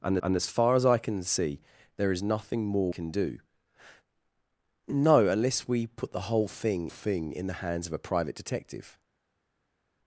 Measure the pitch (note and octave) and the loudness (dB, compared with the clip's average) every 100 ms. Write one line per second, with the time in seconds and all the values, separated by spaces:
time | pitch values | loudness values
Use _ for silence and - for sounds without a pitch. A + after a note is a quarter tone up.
0 | - F#2+ F#2 F#2 - - A#2 B2+ B2+ A#2+ | 2 2 2 0 0 2 4 4 4 2
1 | - G2+ F2+ - D#2+ C#2+ _ _ - - | 0 -4 -4 -2 -2 -4 _ _ -20 -2
2 | G2 F2+ G2+ G#2+ - A#2 G#2 G2+ F#2 F2 | 0 0 0 -2 -2 -4 0 0 0 -2
3 | E2 G2 E2 A1+ _ _ _ _ - - | -4 -2 -2 -4 _ _ _ _ -20 -20
4 | _ _ _ _ _ _ _ _ - C#3+ | _ _ _ _ _ _ _ _ -4 2
5 | D3+ C#3+ G2+ G2+ B2 - - A#2+ A2+ - | 6 8 6 4 0 -2 -2 -2 -2 -6
6 | - - G2+ A2+ G#2 - A2+ F#2 D#2+ - | -6 -6 0 0 0 -2 -2 0 -4 -6
7 | G#2+ F#2 D#2 D2 F#2 F2 F2+ F2 E2+ D#2+ | -2 -2 -4 -6 -6 -6 -4 -4 -4 -8
8 | - F2+ E2 - - B2+ - - - _ | -2 -2 -2 -8 -8 -8 -8 -14 -14 _
9 | _ _ _ _ _ _ _ _ _ _ | _ _ _ _ _ _ _ _ _ _